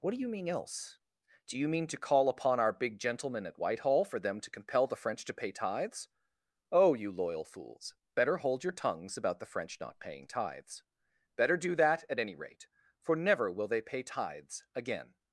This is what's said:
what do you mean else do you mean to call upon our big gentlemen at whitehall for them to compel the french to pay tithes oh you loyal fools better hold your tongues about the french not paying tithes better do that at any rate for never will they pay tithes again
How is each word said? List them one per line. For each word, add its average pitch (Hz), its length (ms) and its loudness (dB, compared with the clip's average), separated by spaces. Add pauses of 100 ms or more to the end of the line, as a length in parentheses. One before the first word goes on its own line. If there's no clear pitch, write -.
what 202 140 0
do 254 40 -8
you 254 80 -4
mean 196 220 -4
else - 480 -6 (480)
do 123 140 -8
you 147 100 2
mean 165 160 2
to - 220 -8
call 135 200 6
upon 127 320 2
our 110 140 4
big 113 240 -2
gentlemen 120 480 -2
at 82 140 -10
whitehall 135 440 4
for 135 160 -4
them 98 220 -2
to - 80 -14
compel 127 380 2
the 120 80 -4
french 107 300 -6
to 123 80 -8
pay 104 180 -6
tithes 113 580 -6 (640)
oh 175 240 8
you 101 160 -6
loyal 85 340 -2
fools - 500 -16 (200)
better 123 220 4
hold 131 260 -2
your 180 100 -2
tongues 95 420 -2
about 92 240 0
the 92 60 -12
french - 340 -8
not - 200 -10
paying 69 260 -12
tithes 76 580 -8 (520)
better 131 200 4
do 175 200 -2
that 160 320 6
at 135 100 -2
any 107 160 -2
rate - 360 -16 (280)
for 160 200 0
never 160 340 2
will 104 160 -2
they 113 140 2
pay 131 200 -6
tithes 92 720 -8
again 107 420 -6 (180)